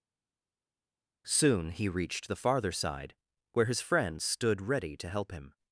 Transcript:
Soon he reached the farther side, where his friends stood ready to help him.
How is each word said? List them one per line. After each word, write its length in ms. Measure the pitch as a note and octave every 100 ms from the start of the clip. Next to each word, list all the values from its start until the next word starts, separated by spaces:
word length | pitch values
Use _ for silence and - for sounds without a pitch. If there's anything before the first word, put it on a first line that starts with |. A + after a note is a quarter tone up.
| _ _ _ _ _ _ _ _ _ _ _ _ -
Soon 440 | - D3+ G#2+ E2
he 160 | E2 G#2
reached 420 | F2+ E2 - -
the 80 | G2
farther 360 | A#2+ C3+ G2+
side, 420 | - E2 C#2 C#2 _ _ _ _
where 100 | A#2+
his 160 | A2+ A#2+
friends 420 | - E3+ G2+ D#2 -
stood 420 | - A#2 G2+ G2
ready 260 | C3+ D#2+ C#2+
to 100 | E2+
help 240 | G#2 G2+
him. 240 | E2+ C#2 _ _